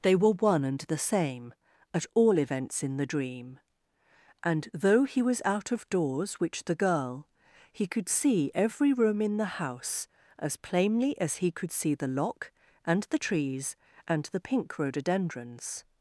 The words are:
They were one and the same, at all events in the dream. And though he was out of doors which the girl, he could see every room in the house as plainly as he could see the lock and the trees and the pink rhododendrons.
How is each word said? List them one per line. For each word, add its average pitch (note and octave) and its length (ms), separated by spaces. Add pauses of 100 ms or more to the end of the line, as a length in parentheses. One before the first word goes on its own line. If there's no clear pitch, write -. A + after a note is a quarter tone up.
They F#3+ 140
were G#3 160
one F#3 320
and C3+ 180
the D#3 160
same, C3 560 (400)
at E3+ 200
all A3+ 240
events C3+ 460
in C3+ 140
the C#3+ 80
dream. B2+ 540 (840)
And D#3+ 300
though G#3 300
he C4 180
was B3 240
out G3+ 260
of A#3+ 180
doors D#3+ 500
which - 240
the E3+ 120
girl, D3 520 (440)
he - 140
could F3+ 240
see G3 440
every A3+ 380
room A3 280
in G#3+ 160
the G#3+ 240
house B2+ 480 (300)
as - 180
plainly A3 640
as - 160
he F3+ 140
could E3+ 200
see - 240
the C#3 140
lock C#3+ 420 (360)
and F3 240
the D#4 80
trees C#3 580 (300)
and D#3 200
the F#3+ 140
pink F#3 380
rhododendrons. C#3 1080 (160)